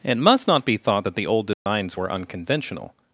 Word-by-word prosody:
It 125 -2 0
must 255 - +5
not 140 -4 +4
be 115 -4 +2
thought 100 0 0
that 95 - -5
the - - -3
old 110 -2 0
designs 100 -3 -3
were 95 +1 -5
unconventional. 95 - -5
105 Hz, 210 wpm, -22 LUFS, 95-130 Hz, -, must